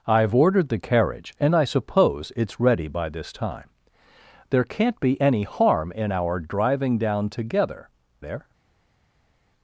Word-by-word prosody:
I've 110 -1 +3
ordered 170 +5 +4
the 115 - -2
carriage, 115 +5 0
and 150 +4 +3
I 160 - +5
suppose 75 - +1
it's 115 -4 -4
ready 120 -10 +2
by 80 +1 -5
this 80 0 -10
time. - - -8 0.8
There 130 -1 +3
can't 215 - -2
be 135 +1 0
any 135 -7 +3
harm 85 -4 +1
in 110 -2 -4
our 90 -1 -2
driving 120 - -1
down 105 -2 -1
together, 115 +1 -3 0.3
there?" - - -11
110 Hz, 145 wpm, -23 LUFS, 95-130 Hz, 0.8 s, I